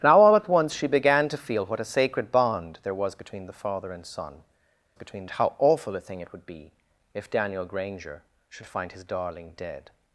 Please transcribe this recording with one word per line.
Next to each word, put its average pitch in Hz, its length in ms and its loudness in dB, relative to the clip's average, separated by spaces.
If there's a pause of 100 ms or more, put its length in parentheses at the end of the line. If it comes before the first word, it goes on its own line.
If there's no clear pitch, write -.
Now 156 160 10
all 214 160 10
at 208 140 0
once 160 240 2
she - 140 -4
began 143 420 4
to 147 80 -8
feel 107 300 -4
what 107 120 -6
a 110 60 -6
sacred 127 460 -2
bond 104 500 0
there 98 120 -6
was 98 200 -4
between 95 320 -14
the 90 80 -16
father 95 380 -8
and 87 120 -14
son, 80 380 -14 (520)
between - 360 -16
how - 280 -2
awful 143 360 2
a 92 60 -6
thing 90 220 -14
it 85 100 -14
would 90 140 -18
be, 78 260 -16 (420)
if - 160 -10
Daniel 98 360 -2
Granger 95 560 -10 (260)
should - 180 -20
find 90 260 -8
his 92 120 -18
darling 85 540 -8
dead. 78 320 -12 (240)